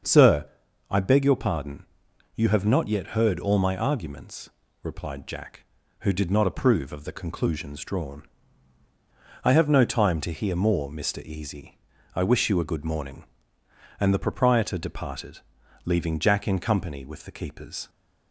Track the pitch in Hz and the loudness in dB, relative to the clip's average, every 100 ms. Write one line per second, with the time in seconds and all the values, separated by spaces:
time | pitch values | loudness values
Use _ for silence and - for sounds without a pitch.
0 | - 151 127 76 - _ _ _ _ 101 | 6 8 8 6 -4 _ _ _ _ -2
1 | 98 139 139 135 107 80 71 71 - _ | 4 4 4 2 0 -2 -4 -10 -16 _
2 | _ _ _ - 110 104 101 139 110 104 | _ _ _ -2 2 2 2 2 2 -4
3 | 85 107 113 87 101 101 95 95 120 139 | -2 0 2 2 0 2 2 0 -2 -2
4 | 78 71 82 - - _ _ _ 82 - | -6 -10 -14 -16 -18 _ _ _ -10 -8
5 | 78 69 - 73 73 - _ _ _ _ | -8 -8 -10 -12 -12 -20 _ _ _ _
6 | 101 90 87 104 95 - 131 98 67 76 | -2 0 2 2 2 2 2 2 -2 -8
7 | 73 - 85 - 123 76 73 73 - 95 | -10 -8 -8 -4 -2 -2 -8 -12 -6 -6
8 | 73 71 - _ _ _ _ _ _ _ | -6 -12 -18 _ _ _ _ _ _ _
9 | _ _ - - 123 139 147 143 120 - | _ _ -20 -4 2 4 6 4 4 4
10 | 101 82 80 80 101 87 107 90 69 71 | 2 2 -4 -4 -2 2 2 2 -2 -6
11 | 71 - 73 76 73 73 - _ _ _ | -8 -8 -10 -10 -10 -12 -16 _ _ _
12 | _ - 95 120 - 92 82 80 78 80 | _ -2 2 2 2 0 0 -4 -2 -4
13 | 69 69 - _ _ _ _ _ - - | -6 -12 -20 _ _ _ _ _ -20 -2
14 | 98 98 - - 127 120 107 90 82 - | 0 2 0 2 2 2 0 -4 -6 -8
15 | 73 69 71 76 _ _ _ - - 87 | -8 -8 -12 -18 _ _ _ -10 0 0
16 | 82 78 104 101 - 95 - 104 82 71 | 0 0 2 0 0 -2 0 -2 -2 -8
17 | 67 76 - - 82 - - - - _ | -10 -14 -14 -10 -10 -10 -14 -14 -16 _
18 | _ _ _ | _ _ _